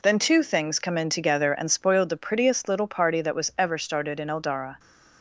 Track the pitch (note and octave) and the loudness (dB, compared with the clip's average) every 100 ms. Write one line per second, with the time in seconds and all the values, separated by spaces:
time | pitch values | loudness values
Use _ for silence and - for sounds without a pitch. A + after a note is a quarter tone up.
0 | G3+ G#3 - E4 C#4+ F3 D3+ E3 F#3 E3+ | 2 2 4 4 4 -2 0 -4 -2 -2
1 | D#3+ E3+ D#3 D3 D3 C#3+ D#3+ - F#3+ F#3+ | 0 0 0 2 2 0 -2 0 2 2
2 | F3 D#3+ - A3 B3+ A#3+ - G3 G#3 - | 2 -4 -2 2 2 2 -2 -2 -2 0
3 | E3+ E3 D#3 D#3 E3 - F#3 D#3 - D3+ | 0 2 -2 -2 -4 -2 -2 -2 -4 -4
4 | D3 D3 D3+ D#3 D3+ C3+ C3 C3+ _ _ | -4 -6 -4 -4 -4 -4 -6 -14 _ _
5 | _ _ | _ _